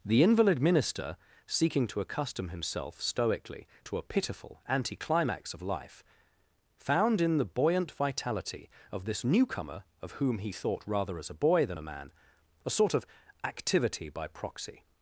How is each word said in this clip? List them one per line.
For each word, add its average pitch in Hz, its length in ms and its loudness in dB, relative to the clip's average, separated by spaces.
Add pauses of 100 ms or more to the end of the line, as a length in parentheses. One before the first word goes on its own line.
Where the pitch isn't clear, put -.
The 113 200 6
invalid 208 360 6
minister, 127 560 2 (300)
seeking 147 420 2
to 101 140 -4
accustom 98 480 -4
himself 82 500 -6
stoically - 680 -2 (160)
to - 140 -6
a 82 60 -4
pitiful - 640 -6
anticlimax 131 880 -2
of 82 80 -12
life, 90 420 -6 (720)
found 190 460 2
in 165 160 4
the 127 80 2
buoyant 165 460 2
vitality 123 760 -4 (240)
of 95 140 -6
this 107 180 -4
newcomer 113 600 0 (180)
of 92 120 -10
whom 123 260 0
he 101 120 -6
thought 101 360 -2
rather 98 320 -2
as 76 100 -10
a 78 120 -14
boy 156 260 4
than 90 120 -6
a 78 60 -8
man 71 300 -10 (520)
a - 60 -4
sort 214 240 2
of 135 140 0 (360)
activity - 680 0
by 78 180 -6
proxy. - 560 -10 (180)